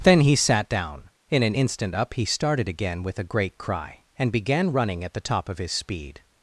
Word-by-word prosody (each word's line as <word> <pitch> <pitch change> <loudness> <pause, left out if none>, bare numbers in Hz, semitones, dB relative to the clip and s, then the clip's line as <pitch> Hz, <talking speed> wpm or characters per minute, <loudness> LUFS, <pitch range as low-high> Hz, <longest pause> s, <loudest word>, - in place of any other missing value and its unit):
Then 180 -4 +10
he 145 0 +7
sat 105 -5 +4
down... 75 -7 -4 0.3
In 140 -5 +4
an 110 -2 +2
instant 120 -7 0
up 110 - -2
he 120 -4 -1
started 140 +3 +1
again 90 -1 -4
with 95 +2 -6
a - - -2
great 95 +1 -2
cry, - - -6 0.2
and 125 -3 0
began 140 - +1
running 100 -10 0
at 90 - -9
the - - -6
top - - -2
of - - -8
his - - -5
speed. 70 -3 -5
105 Hz, 225 wpm, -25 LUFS, 90-135 Hz, 0.3 s, Then